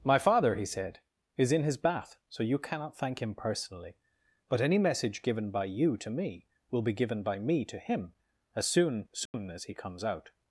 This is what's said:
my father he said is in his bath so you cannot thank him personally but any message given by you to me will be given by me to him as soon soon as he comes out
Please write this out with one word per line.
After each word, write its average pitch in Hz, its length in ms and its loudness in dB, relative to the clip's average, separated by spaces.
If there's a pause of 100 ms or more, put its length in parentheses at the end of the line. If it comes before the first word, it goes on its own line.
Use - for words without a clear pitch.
my 139 140 6
father 180 380 4
he 101 100 -4
said 95 340 -6 (380)
is 127 140 4
in 156 120 4
his 147 140 0
bath 165 400 -2 (100)
so - 140 -8
you 117 160 2
cannot 151 400 -6
thank 131 240 -4
him 107 140 -4
personally 90 640 -6 (520)
but 127 100 2
any 156 200 4
message 143 420 2
given 107 300 -2
by 98 140 -2
you 113 320 2
to - 120 -8
me 117 380 -6 (240)
will 120 100 2
be 110 120 2
given 110 280 0
by 98 160 -2
me 123 280 0
to - 120 -12
him - 360 -4 (420)
as 107 120 0
soon 143 460 2
soon 98 380 -8
as 85 140 -12
he 95 100 -10
comes 90 280 -10
out 107 280 -4 (180)